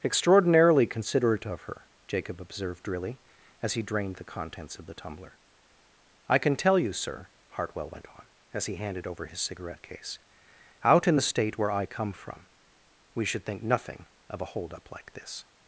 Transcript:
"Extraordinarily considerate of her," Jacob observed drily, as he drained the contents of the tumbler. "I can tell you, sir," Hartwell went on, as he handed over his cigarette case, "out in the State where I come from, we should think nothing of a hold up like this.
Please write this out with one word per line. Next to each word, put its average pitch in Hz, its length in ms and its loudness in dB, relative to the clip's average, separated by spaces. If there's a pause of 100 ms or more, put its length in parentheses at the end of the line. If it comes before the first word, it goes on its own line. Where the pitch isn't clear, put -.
"Extraordinarily 170 840 6
considerate 113 580 0
of 95 180 -8
her," - 240 -14 (200)
Jacob 92 340 -6
observed 90 420 -8
drily, 95 360 -6 (420)
as 113 120 -2
he 117 100 -2
drained 101 320 -4
the - 80 -14
contents - 560 -10
of 85 80 -16
the - 80 -12
tumbler. - 420 -14 (880)
"I 131 120 4
can 143 160 2
tell 190 240 2
you, 117 120 0
sir," - 380 -8 (200)
Hartwell 80 400 -6
went - 180 -14
on, - 180 -20 (260)
as 104 140 -4
he 98 120 -6
handed 92 280 -6
over 85 220 -8
his 85 140 -10
cigarette - 420 -8
case, - 340 -14 (680)
"out 151 240 8
in 160 100 6
the 139 60 4
State 107 360 0
where 104 140 0
I 101 140 0
come 107 280 -6
from, - 340 -14 (680)
we 110 120 -2
should 104 200 -4
think 101 160 -6
nothing - 460 -2 (220)
of 98 120 -10
a - 120 -6
hold 85 200 -8
up - 160 -18
like - 260 -16
this. - 300 -14 (220)